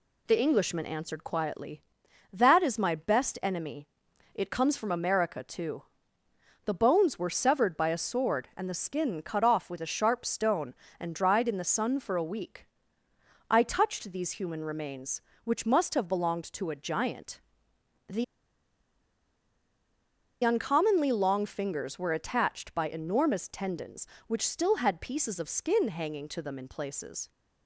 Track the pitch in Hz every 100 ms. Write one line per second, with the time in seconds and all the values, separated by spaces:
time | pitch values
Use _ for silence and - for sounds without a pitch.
0 | _ _ - 226 277 247 170 170 - 156
1 | 160 156 - 165 156 - 143 151 _ _
2 | _ _ _ 190 247 349 330 220 190 160
3 | - 220 269 - 196 185 156 131 147 _
4 | _ _ _ - 196 - 269 277 214 175
5 | 175 196 170 - 127 - 165 120 _ _
6 | _ _ _ _ _ _ - 185 226 359
7 | 359 - 175 - 247 285 208 165 160 165
8 | - 247 254 139 - - 185 175 - 294
9 | 302 160 - 208 226 208 - 175 160 -
10 | 214 233 - - 220 185 131 - - _
11 | 170 160 185 214 233 196 175 - 220 269
12 | - 180 160 220 - - _ _ _ _
13 | _ _ _ _ _ 226 247 - 440 -
14 | 202 180 175 - 180 160 156 156 151 135
15 | 135 - _ _ - 226 226 269 359 294
16 | 175 185 170 170 - - 175 147 - 165
17 | 247 113 - - _ _ _ _ _ _
18 | - 202 247 _ _ _ _ _ _ _
19 | _ _ _ _ _ _ _ _ _ _
20 | _ _ _ _ 233 233 - 285 415 381
21 | 285 226 190 202 208 - 196 156 131 -
22 | 180 160 - 240 196 - - - 156 160
23 | 160 214 311 190 - - 190 170 92 98
24 | - - _ 220 - - 349 415 247 165
25 | - 285 - 175 156 - - 440 269 165
26 | 156 151 151 - 143 139 131 - 143 -
27 | - - - _ _ _